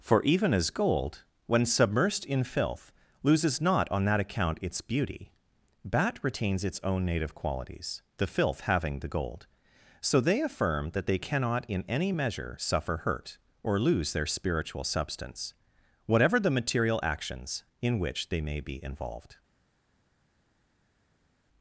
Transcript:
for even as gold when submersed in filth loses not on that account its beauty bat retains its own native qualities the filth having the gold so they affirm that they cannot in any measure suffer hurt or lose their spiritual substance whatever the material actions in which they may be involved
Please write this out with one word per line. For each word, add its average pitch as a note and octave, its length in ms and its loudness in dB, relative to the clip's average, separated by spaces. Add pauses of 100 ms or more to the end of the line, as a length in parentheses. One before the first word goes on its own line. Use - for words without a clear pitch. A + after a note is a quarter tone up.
for - 220 6
even F#3 280 4
as F2+ 200 4
gold D#2+ 520 0 (220)
when A#2 180 4
submersed A#2+ 640 2
in C3+ 180 0
filth F2 480 -4 (300)
loses D3+ 400 4
not D#3+ 300 2
on G2 140 2
that G#2 140 4
account F2 420 0
its - 200 -6
beauty - 500 -4 (540)
bat F3+ 380 0
retains G2 400 0
its F#2+ 200 -4
own F#2 220 0
native E2 300 -2
qualities - 680 -6 (160)
the G2 80 2
filth A2 360 0
having E2 380 0
the D2+ 80 -8
gold C2+ 380 -6 (560)
so - 180 4
they F3 220 2
affirm D#2+ 500 -2
that F#2+ 140 -4
they F#2+ 140 2
cannot B2 500 -4
in F#2+ 180 -4
any E3+ 240 -2
measure A#2 500 -4
suffer E2 380 -2
hurt - 420 -6 (240)
or G2+ 160 0
lose A2+ 340 2
their D2+ 140 0
spiritual D#2+ 580 -4
substance - 680 -6 (500)
whatever C3+ 340 4
the F#3+ 120 2
material A2+ 520 2
actions C2 600 -6 (180)
in A#2+ 180 0
which D2+ 300 -4
they E2 120 -2
may D2 200 -2
be C#2 240 -10
involved B1+ 520 -10 (2250)